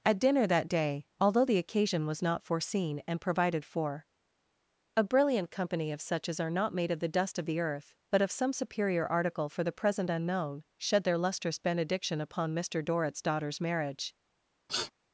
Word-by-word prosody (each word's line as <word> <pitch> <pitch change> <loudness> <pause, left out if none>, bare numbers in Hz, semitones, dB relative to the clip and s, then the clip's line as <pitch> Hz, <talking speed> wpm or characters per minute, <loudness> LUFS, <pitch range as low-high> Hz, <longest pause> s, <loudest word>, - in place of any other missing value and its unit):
At 215 -1 +5
dinner 260 +1 +5
that 165 -4 +3
day, 150 -4 0
although 205 +6 +6
the 235 -7 +4
occasion 180 -3 +1
was 155 +2 -4
not 170 -1 +1
foreseen 165 -3 -2
and 170 0 -3
provided 175 -4 +1
for, 155 -2 -4 0.9
a 220 - +6
brilliant 250 -5 +3
company 175 -5 -3
of 150 - -7
such 165 +1 -3
as 165 - -4
are 165 -1 -1
not 195 +5 0
made 175 -1 0
of 170 -2 -1
the 170 - 0
dust 180 +3 0
of 175 - -3
the 160 +1 -1
earth, 150 -3 -4
but 195 -1 +5
of 195 - +2
some 260 +1 0
superior 200 -9 0
article 170 -3 0
for 175 - -2
the 170 0 -1
present 200 -2 0
unknown, 165 -3 -2
shed 205 -2 +3
their 175 -2 +3
lustrous 175 -2 -1
benediction 170 -1 -1
upon 160 +1 -3
Mister 170 -1 -2
Dorrit's 165 -2 -1
daughter's 155 -3 -1
marriage. 160 -5 -2
170 Hz, 180 wpm, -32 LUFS, 160-190 Hz, 0.9 s, although